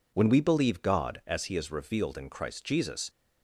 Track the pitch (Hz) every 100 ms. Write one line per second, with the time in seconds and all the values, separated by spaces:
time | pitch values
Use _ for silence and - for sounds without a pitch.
0 | _ 117 107 135 151 156 127 92 98 95
1 | 64 - - 82 - 87 73 76 - 110
2 | 80 69 69 - 65 - - 143 110 62
3 | - _ _ _